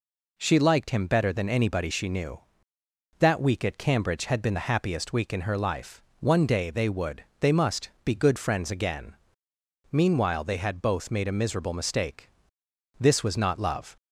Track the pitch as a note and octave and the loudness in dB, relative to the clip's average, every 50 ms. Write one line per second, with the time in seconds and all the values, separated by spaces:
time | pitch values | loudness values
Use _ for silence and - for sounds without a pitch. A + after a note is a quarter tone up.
0 | _ _ _ _ _ _ _ _ - - E3 D3+ C#3+ D#3+ E3 C#3+ - - - G#2+ | _ _ _ _ _ _ _ _ 0 2 4 6 6 4 4 2 0 0 -2 -2
1 | F#2+ F2 A#2 A2+ G#2+ G2 E2+ F#2 G2 G2+ A#2 B2+ A#2 G#2 G2 F#2 E2+ E2 - - | 0 2 2 2 2 0 0 -2 -2 0 0 2 2 2 0 -2 -2 -2 -4 -4
2 | - F#2+ F2+ F#2 E2+ D2 B1 - _ _ _ _ _ _ _ _ _ _ _ _ | -4 -2 -2 -4 -4 -6 -10 -12 _ _ _ _ _ _ _ _ _ _ _ _
3 | _ _ _ _ E3 D#3+ D#3+ - C3+ C#3 A#2 - - G2+ - - - D3+ C#3 A#2 | _ _ _ _ 4 4 4 4 2 0 0 2 -2 -4 -4 -2 0 2 2 2
4 | F#2+ F#2 E2+ - - - C3+ A2+ G#2 A#2 G2+ F2+ - - A#2+ G#2+ - G#2 E2+ D#2+ | 2 0 -2 -4 -2 -2 -2 0 0 -2 -2 -2 -2 -2 -2 -2 -2 -4 -4 -6
5 | - - - A#2+ G#2 - G#2+ F#2+ E2+ G#2+ G#2 G2+ G2+ F#2+ E2 B1+ - - - - | -6 -4 -4 -4 -2 -2 -6 -6 -4 -2 -2 -2 -2 -2 -4 -4 -10 -14 -20 -20
6 | _ _ _ _ - A#2+ D#3+ F3 D#3+ B2 B2 G2 F2 E2+ D2+ A#2 A2+ A2 G2 F#2 | _ _ _ _ 0 2 4 4 4 2 2 0 0 -2 -2 -2 -2 -2 -2 -2
7 | F2 D#2 C#2 - - _ _ _ C#3 C#3+ D3+ E3+ D#3+ A2+ - - - - _ _ | -4 -6 -6 -10 -18 _ _ _ 2 2 4 4 2 0 -2 -6 -10 -12 _ _
8 | _ - A2+ - - C#3+ B2+ - - - A2 F#2+ F2 D#2+ G#2 F2+ G2+ F2+ D#2+ C#2+ | _ -4 -2 4 2 2 2 2 -2 -2 -2 -2 -2 -6 -4 -4 -4 -4 -4 -6
9 | B1+ - - _ _ _ _ _ _ _ _ _ _ _ _ _ _ _ - C#3+ | -12 -16 -20 _ _ _ _ _ _ _ _ _ _ _ _ _ _ _ 0 2
10 | E3+ F#3 F3 C3 G#2 F2+ E2+ D#2 D#2 F#2+ G2 F2 F#2+ G#2+ F#2 F2 - A2+ G2 F2 | 4 4 4 2 2 2 0 -2 -2 -4 -4 -2 -2 -4 -4 -2 0 0 0 0
11 | - - A#2 G#2 G2 G2 G2 G2+ A2+ A2 - F#2+ E2 F2 E2+ F2 E2 - - A2+ | -2 -4 -4 -2 -2 -2 0 0 -2 -2 -2 -4 -4 -4 -6 -4 -6 -4 -2 -2
12 | F#2 D2+ - - - _ _ _ _ _ _ _ _ _ _ _ _ _ _ _ | -4 -4 -6 -14 -20 _ _ _ _ _ _ _ _ _ _ _ _ _ _ _
13 | A#2 C#3+ C#3+ - - G#2+ E2 A2+ G#2+ F#2 E2+ G2 G#2 F2 D2 - - - - _ | 4 4 4 4 0 -2 -2 0 0 0 0 0 -2 -4 -4 -4 -10 -14 -20 _
14 | _ _ | _ _